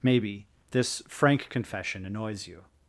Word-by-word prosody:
Maybe, 110 -5 +3 0.2
this 125 0 +2
frank 140 -2 +4
confession 95 -5 -4
annoys 105 0 -6
you." - - -18
110 Hz, 125 wpm, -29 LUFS, 100-125 Hz, 0.2 s, frank